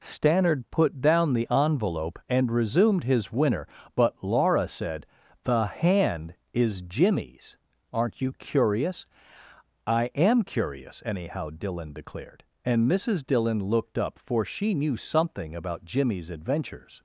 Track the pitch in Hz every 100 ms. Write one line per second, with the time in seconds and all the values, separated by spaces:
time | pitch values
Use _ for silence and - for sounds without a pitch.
0 | - - 151 175 180 147 - - 160 143
1 | 143 170 165 117 117 127 156 147 104 82
2 | 80 - _ 127 127 117 110 135 220 190
3 | 123 127 104 113 151 90 73 - - -
4 | 117 _ 95 117 175 151 92 - 90 80
5 | - _ _ _ - 120 104 - 170 202
6 | 143 82 82 - _ 120 117 98 87 95
7 | 190 160 65 64 - - _ _ _ 117
8 | 117 - 127 - - 143 113 104 160 180
9 | - _ - - - - _ _ - 117
10 | 120 - 180 247 196 - 82 69 65 -
11 | - 98 85 95 78 80 101 87 80 73
12 | - - - - _ _ 127 117 117 190
13 | - 190 131 127 113 110 98 113 - -
14 | 90 _ - 120 117 - 214 170 151 117
15 | - 156 170 - 78 85 87 85 80 131
16 | 135 95 82 80 90 156 - - - -